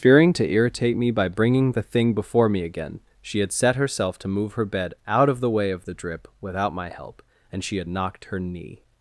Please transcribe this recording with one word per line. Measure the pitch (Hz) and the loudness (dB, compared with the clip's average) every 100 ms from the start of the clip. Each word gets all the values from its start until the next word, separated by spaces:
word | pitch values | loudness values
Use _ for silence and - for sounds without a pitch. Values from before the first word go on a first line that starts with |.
Fearing | 131 139 170 | 10 8 8
to | 165 90 | 4 2
irritate | 101 120 - 120 113 | 2 2 0 -2 0
me | 120 | 0
by | 110 92 | 0 -2
bringing | 95 113 131 135 | 2 2 4 2
the | 117 | 0
thing | - 120 117 | -2 0 2
before | 107 101 117 113 | 0 0 2 2
me | 98 | 2
again, | 85 82 76 - _ _ | -4 -8 -10 -12 _ _
she | - 104 | -6 -4
had | 98 | -2
set | - 123 | 0 0
herself | 127 139 - 95 - | 2 -4 -2 -4 -4
to | 98 | -6
move | 98 107 | -4 -4
her | 120 | -4
bed | 104 95 90 - - | -4 -4 -6 -10 -2
out | 110 139 | 2 2
of | 127 | 2
the | 123 | 0
way | 107 98 | 0 0
of | 92 | -4
the | - | -8
drip | 87 87 82 - _ | -10 -10 -10 -14 _
without | 95 92 101 | -8 -4 -4
my | 87 87 | -4 -10
help, | - 71 - _ _ _ | -12 -16 -18 _ _ _
and | 95 | -10
she | - 98 | -6 -6
had | 85 | -4
knocked | 92 92 - | -4 -4 -6
her | - 95 | -10 -6
knee. | 90 87 95 - _ _ | -6 -8 -14 -18 _ _